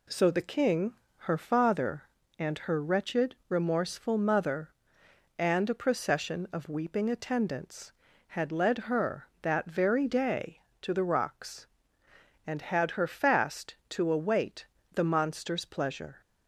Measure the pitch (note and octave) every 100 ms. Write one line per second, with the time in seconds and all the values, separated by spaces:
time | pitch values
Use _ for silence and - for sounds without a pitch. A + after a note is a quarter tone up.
0 | _ - F3+ F3 - - C#4 E3 G#3 -
1 | _ _ - D#3+ - A#3+ A#3+ E3+ B2 D3
2 | - _ _ - D#3 D3+ - D#3 D3+ F#3+
3 | - B3 B3+ - _ F3+ E3+ E3 F3 -
4 | - A3 G#3 G#3+ D#3+ C#3 D#3 _ _ _
5 | - _ _ - E3+ F3 G#3 A3+ C4 B3
6 | - D3+ - E3 F#3 E3+ D3 D3+ E3 G#3
7 | A3 A#3+ - B3 G#3 C3 - - - _
8 | _ _ _ - D3+ D#3+ F#3+ A#3 A3 A#3+
9 | D3+ - - _ E3 D#3 - D#3+ F#3 B3
10 | C4+ B3 C4 F3 - - _ _ - F3+
11 | F3+ D3+ G2+ _ - - - _ _ _
12 | _ - _ _ - D3+ - F3 E3+ -
13 | E3+ - C#4 F#3+ C3+ - - - _ -
14 | E3 D#3+ E3+ A3 A#2+ - - _ _ -
15 | E3+ E3 D#3 D#3 - E3+ - - C#3 -
16 | D2+ - _ _